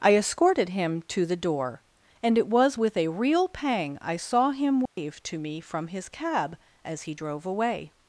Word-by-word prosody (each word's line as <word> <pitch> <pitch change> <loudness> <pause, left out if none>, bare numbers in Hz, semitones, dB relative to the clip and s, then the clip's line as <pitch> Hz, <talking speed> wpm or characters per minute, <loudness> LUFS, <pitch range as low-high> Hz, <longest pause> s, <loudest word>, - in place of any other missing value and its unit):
I 200 +1 +8
escorted 335 - +4
him 165 -3 -2
to 185 - +1
the 180 +1 -1
door, 145 -10 -3 0.4
and 230 0 +4
it 225 - +4
was 250 +4 +5
with 225 -3 0
a 165 -1 +2
real 280 - +3
pang 230 - -2
I 165 0 -3
saw 245 +9 +3
him 275 -1 +2
wave 175 -12 -6
to 170 - -6
me 155 0 -7
from 165 -1 -6
his 190 0 -8
cab 325 +1 -3 0.3
as 160 -1 -8
he 155 - -8
drove 150 +1 -8
away. 210 -3 -2
190 Hz, 195 wpm, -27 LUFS, 160-245 Hz, 0.4 s, I